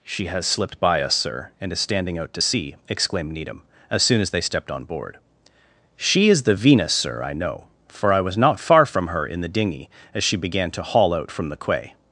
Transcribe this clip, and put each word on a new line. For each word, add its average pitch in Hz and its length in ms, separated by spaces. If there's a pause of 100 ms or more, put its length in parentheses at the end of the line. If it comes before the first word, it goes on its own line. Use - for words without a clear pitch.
"She - 220
has 87 220
slipped - 320
by 85 220
us, 67 120
sir, - 380 (100)
and 95 100
is 80 80
standing 92 380
out 80 160
to 82 80
sea," 82 380 (100)
exclaimed 85 460
Needham, 76 300 (280)
as 107 120
soon 113 180
as 95 100
they 87 100
stepped - 300
on 65 140
board. 65 320 (800)
"She 208 320
is 165 140
the 107 120
Venus, 104 400
sir, 60 300
I 71 100
know, 76 320 (220)
for 101 260
I 98 80
was 92 160
not 131 220
far 160 260
from 90 220
her 82 180
in 87 160
the 85 60
dinghy 85 420 (240)
as 104 100
she - 120
began 90 360
to 87 120
haul 92 320
out 78 160
from 78 180
the 73 80
quay. - 380 (160)